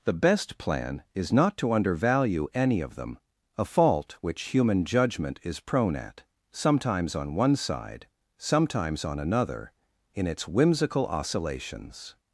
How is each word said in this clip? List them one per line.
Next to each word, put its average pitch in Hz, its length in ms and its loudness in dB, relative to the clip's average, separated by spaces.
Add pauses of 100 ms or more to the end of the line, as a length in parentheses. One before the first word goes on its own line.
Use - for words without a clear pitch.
The 104 100 2
best 160 440 2
plan 69 460 -2 (100)
is 87 180 -2
not 156 260 4
to 120 140 0
undervalue 101 800 2
any 127 280 2
of 65 140 -6
them, 62 240 -8 (380)
a 107 80 0
fault 123 580 2
which - 320 -6
human 107 320 4
judgment 117 580 0
is 82 160 -6
prone 107 360 0
at, 57 280 -12 (280)
sometimes 117 640 0
on 73 220 -4
one 131 200 4
side, 58 500 -8 (320)
sometimes 104 680 0
on 73 160 -4
another, 73 520 -2 (420)
in 98 120 -2
its 82 220 -6
whimsical 147 600 2
oscillations. - 1080 -6 (180)